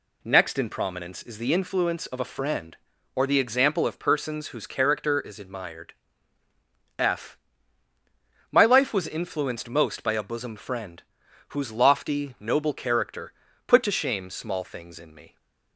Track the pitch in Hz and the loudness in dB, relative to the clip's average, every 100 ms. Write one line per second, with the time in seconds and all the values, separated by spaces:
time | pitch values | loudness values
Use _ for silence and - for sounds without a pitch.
0 | _ _ 113 143 147 - 117 - 98 90 | _ _ 4 4 4 -2 -2 -2 -2 -2
1 | 87 92 - 107 120 170 180 190 175 170 | -8 -12 -12 -6 0 0 2 0 0 -2
2 | - 123 123 - 139 135 82 - _ _ | -6 -6 -4 -2 -2 -2 -6 -20 _ _
3 | _ - 135 139 120 120 139 131 123 - | _ -2 2 2 2 2 2 4 0 0
4 | - 147 - 151 151 123 - - 135 143 | 0 0 0 -6 -6 -10 -8 0 2 2
5 | 151 143 117 101 95 95 90 82 85 - | 0 -2 -4 -12 -12 -10 -10 -12 -18 -20
6 | _ _ _ _ _ _ _ _ _ - | _ _ _ _ _ _ _ _ _ -2
7 | 120 90 - - _ _ _ _ _ _ | 0 0 -8 -20 _ _ _ _ _ _
8 | _ _ _ _ _ 156 226 254 277 208 | _ _ _ _ _ 4 8 6 4 -2
9 | - 156 175 156 139 117 - 135 127 - | -2 -6 -4 -2 -2 -2 -2 2 2 0
10 | 113 110 101 117 120 107 - 123 98 85 | -2 -2 -2 -6 -6 -10 -6 -6 -6 -14
11 | _ _ _ - _ 143 123 110 127 143 | _ _ _ -20 _ -6 -4 4 6 6
12 | - 143 143 120 107 143 147 - 123 120 | 0 -4 -6 -8 0 0 0 -4 -2 0
13 | 107 - 85 _ _ _ - 247 214 - | -2 -8 -12 _ _ _ 4 4 6 -4
14 | 143 104 92 - 113 95 90 90 85 82 | -4 -4 -6 -12 -4 -4 -4 -12 -12 -16
15 | 82 78 82 _ _ _ _ | -16 -18 -20 _ _ _ _